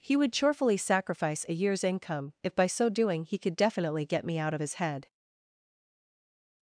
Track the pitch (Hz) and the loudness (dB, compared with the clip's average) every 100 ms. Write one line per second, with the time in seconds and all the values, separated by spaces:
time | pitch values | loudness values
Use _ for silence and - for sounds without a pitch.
0 | - 285 285 - 285 285 254 196 - 190 | 2 2 2 2 2 2 2 2 2 0
1 | 190 175 160 151 - 170 202 196 190 185 | 0 -2 -2 -2 -4 -2 0 0 0 -2
2 | - 151 143 - 185 - 185 - 233 208 | -4 -6 -6 -8 -4 2 0 2 0 2
3 | 220 165 165 196 196 165 208 - 170 156 | 0 0 -4 -4 -4 2 0 2 -2 -2
4 | 147 165 - 165 156 151 147 - 170 139 | -2 -4 -2 -2 -2 -2 -6 -4 -4 -4
5 | - _ _ _ _ _ _ _ _ _ | -12 _ _ _ _ _ _ _ _ _
6 | _ _ _ _ _ _ | _ _ _ _ _ _